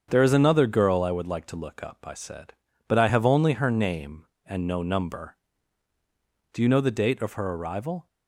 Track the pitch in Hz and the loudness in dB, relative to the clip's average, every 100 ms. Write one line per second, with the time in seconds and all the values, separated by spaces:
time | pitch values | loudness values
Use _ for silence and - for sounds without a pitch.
0 | _ 127 131 139 147 156 127 110 101 92 | _ 4 4 6 4 4 2 4 4 2
1 | 90 90 87 85 - 85 76 - - - | 0 -4 -4 -8 -8 -12 -12 -12 -16 -14
2 | - 76 - - 82 _ _ _ _ 113 | -18 -16 -16 -16 -18 _ _ _ _ 2
3 | 113 117 117 143 160 123 135 113 101 82 | 4 4 4 4 2 0 0 0 0 -4
4 | 71 78 _ _ - 95 90 90 87 95 | -10 -16 _ _ -10 -6 -4 -4 -2 -2
5 | 87 - - _ _ _ _ _ _ _ | -4 -10 -16 _ _ _ _ _ _ _
6 | _ _ _ _ _ - 120 135 135 113 | _ _ _ _ _ -2 2 2 0 0
7 | 110 135 107 - 98 85 82 95 135 175 | -2 -2 -6 -6 -8 -6 -8 -8 -8 -10
8 | _ _ | _ _